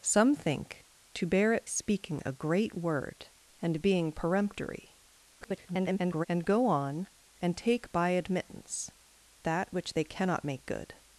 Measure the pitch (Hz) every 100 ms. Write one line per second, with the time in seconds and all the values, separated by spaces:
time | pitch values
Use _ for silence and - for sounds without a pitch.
0 | - 208 240 285 165 135 - - - -
1 | - - 170 185 214 226 - - - 202
2 | - 147 - 131 156 175 226 - 170 151
3 | - - - - - - 170 156 196 185
4 | 160 151 165 190 202 - - - - -
5 | - - - - - 196 - 180 185 185
6 | 180 165 165 175 170 208 247 147 139 147
7 | 190 - - - 175 170 233 240 - 170
8 | 175 180 165 180 - - - - - -
9 | - - - - 165 165 208 185 - 165
10 | 151 - 185 165 143 131 - - - -
11 | -